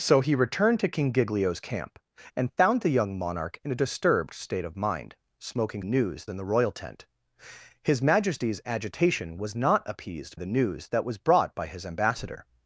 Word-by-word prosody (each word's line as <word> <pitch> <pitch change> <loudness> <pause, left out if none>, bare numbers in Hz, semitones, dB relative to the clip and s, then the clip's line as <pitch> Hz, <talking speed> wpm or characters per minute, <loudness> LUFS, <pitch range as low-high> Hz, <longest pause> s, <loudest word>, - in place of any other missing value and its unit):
So - - +7
he 145 +3 +2
returned 145 - +3
to 195 - +1
King 145 -5 0
Giglio's 105 -8 +1
camp, - - -8 0.4
and 125 0 -1
found 225 +7 +5
the 180 - +2
young 105 -9 +1
monarch 85 -2 -5
in 145 - -5
a - - -1
disturbed 135 0 +1
state 90 - -5
of 80 - -10
mind, 105 +1 -3 0.2
smoking 110 -4 -4
news 125 +5 -1
in 95 - -7
the 95 - -7
royal 120 +4 +3
tent. - - -13 0.8
His 140 -5 +2
Majesty's 150 - +2
agitation 115 - 0
was 105 +2 -6
not 120 - +3
appeased - - -10
the 90 +2 -9
news 125 +5 -1
that 115 -1 0
was 120 -4 -5
brought - - +4
by - - -5
his 90 0 -11
ambassador. 85 -3 -2
120 Hz, 180 wpm, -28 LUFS, 95-140 Hz, 0.8 s, So